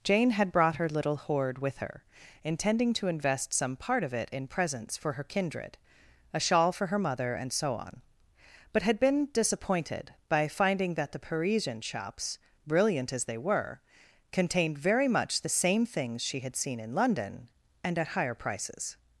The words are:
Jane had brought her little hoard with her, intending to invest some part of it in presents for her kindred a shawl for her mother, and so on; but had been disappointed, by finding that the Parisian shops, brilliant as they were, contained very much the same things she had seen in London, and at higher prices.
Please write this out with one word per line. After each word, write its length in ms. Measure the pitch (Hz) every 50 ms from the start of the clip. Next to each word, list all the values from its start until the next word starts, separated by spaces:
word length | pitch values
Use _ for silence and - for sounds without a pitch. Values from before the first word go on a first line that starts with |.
| _
Jane 280 | - 202 214 240 254
had 200 | 220 202 208 180
brought 260 | - 175 160 165 160
her 120 | 143 170 160
little 280 | 151 151 143 151 151
hoard 420 | 139 - - 151 139 135 131 127 131
with 180 | 135 139 -
her, 260 | - 104 - - - _ _ _ - - - - - -
intending 500 | 156 165 156 - 208 220 226 247 240 226
to 140 | - 208
invest 460 | 180 165 156 143 139 135 135 - - -
some 220 | - 143 127 131
part 280 | - - - 254 254 180
of 100 | 131 123
it 160 | 117 107 -
in 160 | - 135 135
presents 500 | 135 - - 180 165 147 117 107 - -
for 160 | - - 160 120
her 100 | 135 139
kindred 540 | - - 202 185 160 - 120 - - - _ _ _ _ - - - - _ _ _ -
a 60 | 156
shawl 320 | - - 185 170 165 180
for 160 | 180 - 202
her 120 | 160 190 208
mother, 340 | 196 151 127 120 127 123 120
and 180 | 90 131 127
so 220 | - - 160 143 120
on; 260 | 104 95 90 90 127 - _ _ _ _ _ _ _ - - - - - -
but 120 | - 220 175
had 160 | 214 233 -
been 280 | 262 269 277 294 294 277 -
disappointed, 800 | 233 214 - 208 - - - 190 175 160 - - - - - - _ _
by 200 | _ 170 151 151
finding 480 | 147 - - 202 190 196 190 190 180 170
that 160 | 160 147 -
the 80 | - 143
Parisian 640 | - - 165 160 165 196 220 220 - 147 113 110
shops, 580 | 107 - - 110 98 104 - - - - - - _ _ _ _ _
brilliant 480 | 147 151 170 208 226 185 135 127 - 135
as 120 | 123 -
they 120 | - 113
were, 440 | 113 127 185 214 151 101 - - - _ _ _ - - - _ _ _ _
contained 480 | - 190 180 165 - 180 165 156 151 143
very 300 | 143 185 214 247 285 269
much 320 | 214 147 113 - - -
the 80 | - 160
same 360 | - - - 180 190 220 240
things 360 | - - 170 135 120 117 120
she 180 | - - - 135
had 160 | 117 131 -
seen 240 | - - 143 127 113
in 160 | 110 113 123
London, 520 | 180 247 262 208 120 101 98 98 - 123 - _ _ _ _ _ _ -
and 160 | 180 175 170
at 180 | 160 - -
higher 160 | 190 156 127 117
prices. 640 | - - 123 104 - - - - - - - - _ _ _ _ _